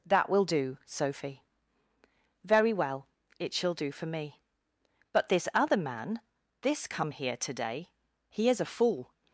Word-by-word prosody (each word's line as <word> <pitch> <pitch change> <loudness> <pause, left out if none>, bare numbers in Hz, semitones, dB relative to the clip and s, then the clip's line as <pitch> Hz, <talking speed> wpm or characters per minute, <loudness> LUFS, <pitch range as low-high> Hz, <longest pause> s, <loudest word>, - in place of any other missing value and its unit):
"That 190 +1 +5
will 195 +1 +5
do, 140 -6 0
Sophie." 140 -2 -4 1.0
"Very 220 +3 +6
well; 140 -8 -2 0.3
it - - -4
shall 180 -1 +1
do 150 -4 -4
for 165 - -9
me. 155 -3 -7 0.7
But - - +3
this 180 -3 +3
other 290 0 +5
man 220 +2 -4 0.4
this 285 +3 0
come 160 -2 -3
here 130 -2 -3
to 140 - -3
day. 120 +11 -5 0.4
He 220 +4 +2
is 255 - +3
a - - 0
fool." 230 - +1
170 Hz, 155 wpm, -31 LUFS, 140-215 Hz, 1.0 s, Very